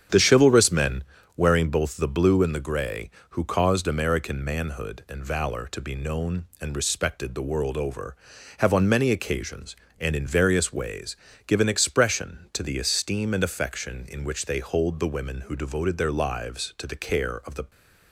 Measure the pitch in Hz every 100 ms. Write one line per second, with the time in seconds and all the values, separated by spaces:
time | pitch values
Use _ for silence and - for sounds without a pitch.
0 | _ 98 - 131 139 120 - 82 69 65
1 | - - _ - 85 85 82 76 76 -
2 | 78 78 92 95 87 76 69 76 64 53
3 | 55 - _ - - - 90 95 90 76
4 | 80 82 - 69 69 78 82 67 52 55
5 | - 69 67 78 73 60 62 - 69 67
6 | 73 80 85 87 85 - 76 71 - -
7 | 82 - 67 64 69 78 69 76 71 60
8 | 50 - - - - - 107 98 95 113
9 | 135 107 - 64 64 - - - _ _
10 | 80 76 67 85 92 90 85 69 60 50
11 | - - - - - 104 107 107 - -
12 | 117 - 87 85 - - 76 65 - -
13 | - 101 107 101 92 - 67 - - 64
14 | 64 73 71 71 - 69 65 85 82 80
15 | 85 71 67 65 - 69 71 76 90 87
16 | 80 73 71 60 60 64 - - 73 -
17 | - 78 64 60 - 71 64 _ _ _
18 | _